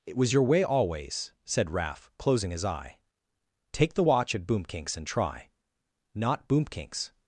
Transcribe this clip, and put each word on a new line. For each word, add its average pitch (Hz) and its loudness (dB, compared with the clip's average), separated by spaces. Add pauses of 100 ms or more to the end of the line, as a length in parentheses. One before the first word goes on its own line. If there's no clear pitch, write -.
It - -6
was 123 4
your 135 6
way 156 4
always," 85 -2 (120)
said 92 0
Raff, 82 -4
closing 110 0
his 85 -4
eye. 73 -6 (720)
"Take 160 2
the 190 2
watch 127 2
at 90 -4
Boompkinks 87 -4
and 80 -10
try." 80 -4 (680)
"Not 113 -2
Boompkinks. - -2 (160)